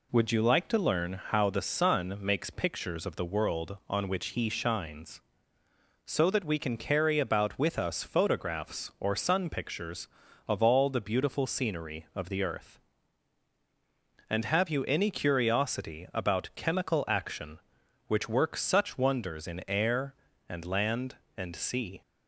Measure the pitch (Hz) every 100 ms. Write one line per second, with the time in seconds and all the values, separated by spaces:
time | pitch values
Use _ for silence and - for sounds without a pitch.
0 | _ 120 110 113 113 147 - 220 160 90
1 | 87 95 - 107 101 98 - - 180 117
2 | 90 101 101 101 - - 180 - 98 82
3 | 90 80 87 101 107 82 82 98 - 101
4 | 98 92 - - 113 - 123 110 80 76
5 | 78 - _ _ _ _ _ _ _ _
6 | - - 175 202 170 151 135 117 - 147
7 | 156 151 123 107 107 - 156 - 87 -
8 | - 165 202 123 90 82 78 - - _
9 | 101 101 - 190 180 - - - 82 87
10 | - _ - - - 101 113 131 139 131
11 | 107 120 139 - 131 - 123 87 80 80
12 | - 98 90 95 92 - - - _ _
13 | _ _ _ _ _ _ _ _ _ _
14 | _ _ _ 110 107 160 180 147 - 151
15 | 208 - 143 135 113 120 139 - 90 78
16 | - 113 104 95 - - - 180 - 156
17 | - 104 - - 78 78 _ _ _ _
18 | _ 107 - 113 156 - - 190 - -
19 | 131 131 95 78 80 85 - 101 110 123
20 | 139 - _ _ _ 87 85 95 107 117
21 | 127 - _ - 92 85 - 127 98 95
22 | _ _